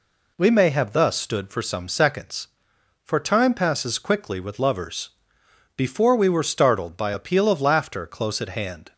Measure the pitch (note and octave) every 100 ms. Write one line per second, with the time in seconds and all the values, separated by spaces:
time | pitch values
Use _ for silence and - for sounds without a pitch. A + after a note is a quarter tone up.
0 | _ _ _ - F#3+ A3+ F3 C#3+ A2+ D3
1 | D3 - - G#2+ F#2+ - - F2+ F2 -
2 | D3 - - - - _ _ _ _ _
3 | - D3+ D3+ G#3 B3+ A#3+ F3 C#3 A#2+ -
4 | - G3+ - F#2+ F#2 G2+ C3+ G2 E2 -
5 | - _ _ _ _ _ _ - C3 -
6 | A#3 B3 F#3+ E3+ D3 - C#3 G2+ E2+ F2
7 | G#2 G#2 - F3+ G#3+ E3+ C#3 D#3 - G2
8 | E2 - A2 - G2 G#2 G2 E2 D#2